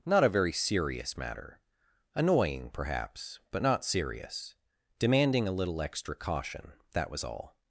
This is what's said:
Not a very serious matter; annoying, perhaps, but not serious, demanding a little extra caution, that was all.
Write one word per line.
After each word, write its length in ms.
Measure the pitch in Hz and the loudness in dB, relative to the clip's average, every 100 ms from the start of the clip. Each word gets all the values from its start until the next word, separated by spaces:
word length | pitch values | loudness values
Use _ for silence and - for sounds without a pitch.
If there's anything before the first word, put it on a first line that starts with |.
Not 180 | - 196 | 4 6
a 60 | 131 | 6
very 220 | 98 90 | 6 2
serious 640 | - - 98 76 62 - - | 0 0 2 0 -4 -8 -6
matter; 440 | 62 55 - - _ _ _ _ _ | -8 -8 -12 -20 _ _ _ _ _
annoying, 560 | - 165 160 82 65 62 | 0 4 4 2 -2 -8
perhaps, 680 | - 69 64 55 - - - _ | -6 -4 -4 -6 -12 -16 -18 _
but 100 | 90 | 0
not 240 | 135 127 | 0 0
serious, 680 | - 95 69 57 - - - _ _ _ _ _ | 0 -2 -2 -6 -10 -12 -12 _ _ _ _ _
demanding 500 | 117 131 143 131 104 | 4 4 4 2 2
a 40 | |
little 300 | 92 90 80 | 0 -2 -2
extra 340 | 76 - - | -4 -6 -8
caution, 580 | - - 78 - - - - _ | -8 -4 -4 -4 -12 -14 -20 _
that 180 | - - | -4 -4
was 120 | 71 | -6
all. 320 | 60 55 - _ _ | -8 -8 -12 _ _